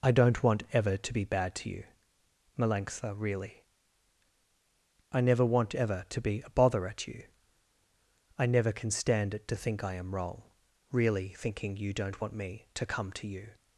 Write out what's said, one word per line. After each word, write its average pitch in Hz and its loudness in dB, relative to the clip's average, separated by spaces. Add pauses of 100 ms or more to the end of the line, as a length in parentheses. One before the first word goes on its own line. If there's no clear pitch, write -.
I 131 6
don't 120 6
want 107 4 (100)
ever 104 4
to - -8
be 104 0
bad 92 -2
to - -8
you 95 -10 (720)
Melanctha, 107 -2
really. 101 -4 (1500)
I 131 0
never 123 6
want 117 2
ever 104 -2
to - -6
be 107 -2
a - -18
bother 123 4
at - -10
you. - -12 (1120)
I 127 2
never 120 4
can 107 -4
stand 104 0
it 107 -10
to 117 -2
think 107 -4
I 95 -6
am 92 -6
wrong; 90 -6 (480)
really, 107 2
thinking 101 -6
you 101 -4
don't 98 -4
want 107 -6
me 101 -10
to - -4
come 101 -6
to - -10
you. 98 -10 (280)